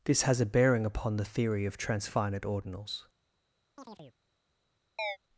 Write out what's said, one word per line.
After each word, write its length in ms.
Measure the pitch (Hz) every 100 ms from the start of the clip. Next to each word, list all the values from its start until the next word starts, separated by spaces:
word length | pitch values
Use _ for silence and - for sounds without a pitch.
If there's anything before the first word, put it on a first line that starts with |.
This 180 | - 143
has 180 | 139 123
a 60 | 110
bearing 360 | 123 131 117
upon 340 | 107 - 117 107
the 80 |
theory 420 | 98 - 113 104 101
of 100 | -
transfinite 640 | - 107 - 120 101 98
ordinals. 600 | 101 101 95 92 104 - - _ _ _ _ _ _ - 247 208 143 _ _ _ _ _ _ _ _ - 302 294 _